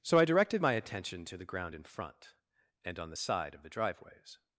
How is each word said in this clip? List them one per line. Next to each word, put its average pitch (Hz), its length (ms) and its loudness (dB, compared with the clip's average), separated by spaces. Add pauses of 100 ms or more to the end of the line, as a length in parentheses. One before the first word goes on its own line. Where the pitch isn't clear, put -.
So - 140 4
I 165 80 10
directed 185 380 4
my 139 120 4
attention 95 520 -4
to 92 120 -12
the 90 80 -12
ground 90 300 -6
in 78 100 -12
front, - 520 -12 (500)
and 87 140 -6
on 82 100 -6
the 80 80 -10
side 78 400 -4
of 71 80 -20
the - 60 -18
driveways. - 680 -8 (200)